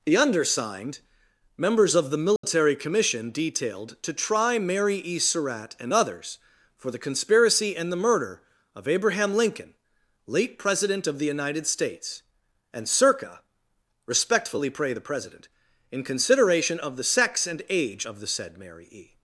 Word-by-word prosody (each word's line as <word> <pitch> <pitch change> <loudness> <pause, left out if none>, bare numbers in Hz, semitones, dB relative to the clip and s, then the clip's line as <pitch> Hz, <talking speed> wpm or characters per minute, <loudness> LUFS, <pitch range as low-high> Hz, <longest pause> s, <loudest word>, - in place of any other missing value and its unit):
"The 320 +3 +4
undersigned, 295 -3 0 0.6
members 215 -3 +3
of 170 -5 +2
the 150 - -2
Military 160 -4 +2
Commission 150 - 0
detailed 115 -6 -5
to 165 - -6
try 220 +8 +1
Mary 200 0 0
E. 175 -2 -6
Surratt 130 -10 -1
and - - -6
others - - 0 0.4
for 130 - -8
the 125 - -9
conspiracy 210 - +3
and 165 +2 -5
the 180 - -4
murder 235 +2 0 0.3
of - - -15
Abraham 205 +1 +1
Lincoln, 225 -2 -1 0.5
late 255 - -2
President 195 -1 0
of 150 -3 -3
the 150 - -2
United 145 +1 -4
States, - - -3 0.5
and 115 -2 -10
circa, 265 - +3 0.6
respectfully 145 - +1
pray 135 -3 -3
the 110 -3 -7
President, - - -9 0.4
in 130 +2 -7
consideration 165 - +3
of 145 -4 -8
the 130 - -8
sex 240 - +3
and 170 -2 -8
age 135 - -2
of 110 -2 -10
the 105 - -14
said 85 -3 -4
Mary 85 -3 -20
E. - - -22
165 Hz, 150 wpm, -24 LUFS, 135-205 Hz, 0.6 s, The